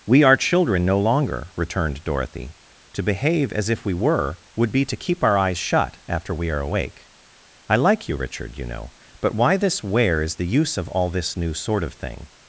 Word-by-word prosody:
'We 135 +7 +8
are 135 -1 +9
children 160 - +2
no 95 +2 +3
longer,' 115 -3 0
returned 80 -4 -3
Dorothy. 70 -6 -5 0.4
'To - - -4
behave 140 - +1
as 105 0 -2
if 115 - -2
we 100 - -1
were 75 -2 0 0.2
would 115 -1 +1
be 135 +1 +3
to 135 -1 -4
keep 175 0 -3
our 100 - +5
eyes 95 -3 +1
shut - - 0
after - - -4
we 85 +1 -4
are 75 -2 -2
awake. 70 0 -5 0.6
I - - +6
like - - +3
you, - - -2
Richard, - - -8
you 65 - -7
know; - - -11 0.3
but - - -1
why 120 - +4
this 195 - 0
where 95 -6 +2
is 80 +1 -3
the 90 - -3
use 145 - +1
of 90 - -4
all 90 -1 -1
this 85 -4 -3
new 85 -3 -3
sort 105 +2 -2
of 75 - -7
thing? - - -11
95 Hz, 210 wpm, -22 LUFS, 80-120 Hz, 0.6 s, are